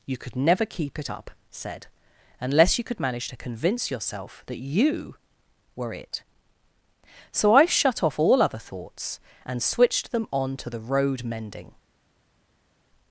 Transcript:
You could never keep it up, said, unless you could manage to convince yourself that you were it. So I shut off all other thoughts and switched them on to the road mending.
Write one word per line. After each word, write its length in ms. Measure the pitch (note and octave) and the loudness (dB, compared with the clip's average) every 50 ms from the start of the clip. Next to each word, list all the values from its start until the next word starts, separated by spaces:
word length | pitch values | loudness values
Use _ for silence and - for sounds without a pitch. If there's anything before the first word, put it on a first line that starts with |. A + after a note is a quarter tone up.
| _ | _
You 120 | - C3 | -6 -8
could 180 | - - - - | -6 -6 -8 -4
never 300 | B2 C3+ D#3 F3+ G3 E3+ | 0 4 4 4 4 2
keep 320 | - - - D#3 C#3 _ - | -4 -2 -6 -6 -6 _ -8
it 120 | C#3+ - | -8 -8
up, 220 | G#2+ - - - - _ _ _ | -10 -10 -12 -18 -20 _ _ _
said, 360 | - - - G#2 F2+ - - - _ _ _ _ _ _ _ _ _ _ | -18 -12 -10 -10 -10 -10 -14 -20 _ _ _ _ _ _ _ _ _ _
unless 360 | - C3 C#3 D3+ E3+ F#3 - | -4 2 6 6 6 6 4
you 60 | - - | -2 -2
could 160 | - A3+ - | -6 -4 -4
manage 300 | C#3 C3 B2 A#2+ - | -2 -4 -2 -4 -8
to 100 | - B2 | -10 -10
convince 540 | - - B2+ A#2 A2 C3+ F3+ A#3 A#3+ - - | -10 -8 -8 -6 0 0 0 0 0 -4 -6
yourself 520 | C#3 A2 - - A2 G2+ F#2+ A2 - - - | -6 -6 -6 -8 -8 -8 -10 -12 -14 -18 -12
that 120 | - B2+ - | -10 -10 -8
you 560 | C3 C#3 C#3+ F#3 C4 - - F#2 E2+ - - _ _ _ _ _ _ _ _ _ _ _ _ | -6 0 2 4 4 4 2 -2 -6 -10 -14 _ _ _ _ _ _ _ _ _ _ _ _
were 180 | B2+ B2 A#2 | -8 -6 -6
it. 300 | G2+ D#2 - _ - - _ _ _ _ _ _ _ _ _ _ _ _ _ _ _ _ _ - - - - _ | -6 -8 -10 _ -12 -14 _ _ _ _ _ _ _ _ _ _ _ _ _ _ _ _ _ -20 -20 -20 -20 _
So 240 | - - - G#3 G#3+ | -4 2 4 8 8
I 120 | C4 D#4+ | 8 8
shut 360 | E4+ - - - C4+ A#3 - | 8 4 2 2 2 2 2
off 160 | F#3 D#3 - - | 0 0 2 2
all 220 | D3+ F#3 B3 C#4 | 4 4 6 4
other 180 | G3+ C3+ - A2+ | 4 2 0 -6
thoughts 600 | - - G2 F#2 E2+ F2 _ - - - - - _ - - _ _ | -10 -10 -10 -10 -10 -12 _ -12 -10 -10 -10 -12 _ -20 -20 _ _
and 160 | - B2+ B2 | -6 -6 -4
switched 500 | - - - - B3 A#3 - - - - | -4 -4 4 4 4 4 4 -4 -4 -4
them 160 | - A#3 A3 - | -4 -4 -4 -2
on 240 | - C#3 C3+ C3 C3+ | -2 -2 -2 -2 -4
to 120 | B2 - A#2+ | -6 -8 -8
the 100 | A#2 A2+ | -8 -8
road 440 | A2 A#2 C3+ C#3 C#3 C#3 C3+ A#2+ A#2+ | -4 0 2 2 2 2 0 -2 -4
mending. 480 | A#2 A#2 A2+ A2 G#2 G2+ G2 F#2 F#2 - _ _ _ _ _ _ _ _ _ _ _ _ _ _ _ _ _ _ _ _ _ _ _ _ _ _ _ | -6 -6 -6 -8 -10 -10 -12 -14 -14 -20 _ _ _ _ _ _ _ _ _ _ _ _ _ _ _ _ _ _ _ _ _ _ _ _ _ _ _